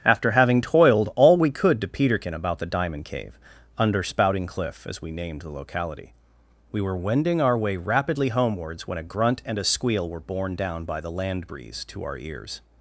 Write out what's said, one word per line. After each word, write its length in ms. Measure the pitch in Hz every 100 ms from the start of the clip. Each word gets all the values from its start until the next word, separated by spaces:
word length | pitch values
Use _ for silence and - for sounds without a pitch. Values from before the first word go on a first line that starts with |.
After 280 | 113 110 117
having 300 | 110 123 123
toiled 520 | - 160 160 107 104 -
all 200 | 147 180
we 160 | 160
could 300 | 139 190 120
to 60 | 95
Peterkin 460 | - 135 107 90
about 260 | 80 87 82
the 60 | 85
Diamond 380 | 92 90 76
Cave 340 | - 67 50 - - - _ -
under 240 | 110 101
Spouting 440 | 87 - 98 98 87
Cliff, 420 | - 82 - -
as 140 | -
we 100 | 82
named 300 | 80 85 76
the 80 | 80
locality, 640 | 71 71 90 85 73 50 _ _ _ _ _ _
we 80 | 107
were 160 | 98 92
wending 460 | 92 127 160 170
our 160 | 135 120
way 180 | 107 95
rapidly 540 | 87 123 139 143 135
homewards 580 | 117 123 98 80 85 -
when 100 | 87
a 60 |
grunt 380 | 82 101 117 123
and 140 | - 107
a 60 | 95
squeal 440 | - 123 107 85
were 120 | 82
borne 340 | - 95 95 90
down 300 | 95 82 82
by 160 | 78
the 100 | 82
land 380 | 87 95 92 82
breeze 360 | 69 58 -
to 180 | - 98
our 160 | 76 69
ears. 420 | 76 65 55 - _ _